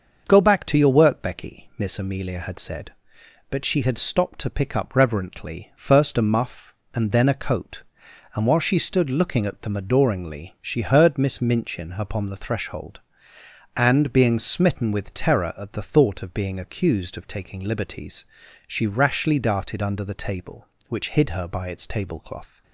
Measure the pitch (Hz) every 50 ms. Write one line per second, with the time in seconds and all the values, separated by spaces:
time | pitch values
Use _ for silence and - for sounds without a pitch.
0 | _ _ _ _ _ - 196 202 175 208 202 185 - - - 147 143 139 127 143
1 | 160 147 - _ - 92 90 - - - - - - - _ - 104 95 - -
2 | 98 95 95 95 95 92 90 87 - - 90 - - - 85 80 - - _ _
3 | _ _ _ - - - _ _ _ _ - 139 - - - 147 120 131 117 -
4 | - - - - 175 - - - - 147 - - 143 - - - - - - 131
5 | 135 117 113 101 92 90 - - - 80 82 82 - _ _ - - - 135 143
6 | 151 - - 120 110 107 110 113 127 - - - - - _ _ _ _ - 120
7 | 113 104 110 120 127 139 135 - - - 127 95 - _ - - - _ _ _
8 | - - - - _ _ - 107 107 117 147 165 - - 196 165 - - - 185
9 | 170 135 127 151 180 - - 123 101 101 - _ - 107 101 101 95 95 123 135
10 | 139 120 101 92 87 82 78 73 80 - _ _ - - - 120 - - 131 147
11 | 165 165 143 - 135 135 - - 123 120 120 117 - - - - 82 85 92 95
12 | 107 - - 110 101 98 98 - - - 117 107 - - - 80 78 78 - -
13 | _ _ _ _ _ - - - - - - - - _ _ - 120 123 127 143
14 | 151 131 - 131 127 120 117 110 - - - - 180 175 - - 123 110 104 104
15 | 98 - _ - - 175 147 104 87 82 - - 104 98 - 131 - - - 156
16 | 139 104 95 - - 90 _ 113 101 98 95 95 90 _ - - 185 175 123 98
17 | 90 - - - - - - 104 92 - - 92 92 101 110 101 101 - - -
18 | 76 - - - - _ _ - - - - _ _ _ - - 113 104 98 117
19 | 139 139 - - - 165 151 139 107 117 101 98 - - - 95 104 101 101 98
20 | 101 98 98 - - - 98 90 - - - - _ _ _ _ - _ 120 104
21 | - - - 151 151 - - 92 87 87 - 95 92 90 87 - - - - 110
22 | 98 90 82 76 _ - - - - - - - _ _